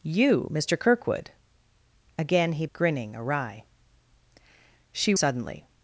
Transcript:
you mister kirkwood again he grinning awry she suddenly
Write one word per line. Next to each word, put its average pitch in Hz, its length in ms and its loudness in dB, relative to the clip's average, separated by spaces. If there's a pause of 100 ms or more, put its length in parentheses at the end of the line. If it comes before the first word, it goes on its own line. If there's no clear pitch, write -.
you 185 460 2
mister 156 280 -2
kirkwood - 540 0 (840)
again 170 360 2
he 156 180 -2
grinning 135 420 -2
awry 117 500 -6 (1300)
she - 200 2
suddenly 123 560 -2 (140)